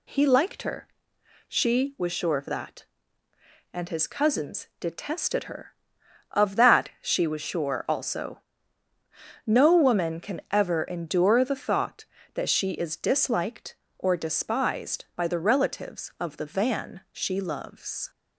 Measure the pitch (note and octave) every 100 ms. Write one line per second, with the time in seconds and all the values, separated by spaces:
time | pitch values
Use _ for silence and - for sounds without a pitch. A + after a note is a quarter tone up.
0 | - - C#4+ B3+ F4+ - - - - _
1 | _ _ _ _ _ - A#3 A#3+ C#4 -
2 | F3 - E3+ C#3+ C#3+ C3+ B2+ - _ _
3 | _ _ _ _ _ _ _ F3+ F3 E3
4 | - - D4+ - D3 G3+ - _ - -
5 | - F4 - - - - - _ _ _
6 | _ _ _ - G3+ G3 A#3+ D#3 - _
7 | - - E3 D#3 - F3 C#3 C3 - C#3+
8 | - - - - _ _ _ _ _ _
9 | _ - - - - A3+ D4+ F4 C4+ G#3+
10 | E3 E3 - F3+ _ G#3 F3+ E3 - F3
11 | E3 F3+ F#3 A#3 B3+ C4+ - E3+ B2 -
12 | - _ - - - - F#3+ - E3 -
13 | F#3+ C#4+ - G3+ F3+ - - - _ _
14 | F#3 F3 D#3+ - - A#3+ G#3+ F#2+ - -
15 | - - E3+ F3 F3+ C#4 G3 - - -
16 | - _ E3+ - D3+ - B3 E3 - F3+
17 | _ - - F#3+ F#3 C#3 - - - -
18 | - _ _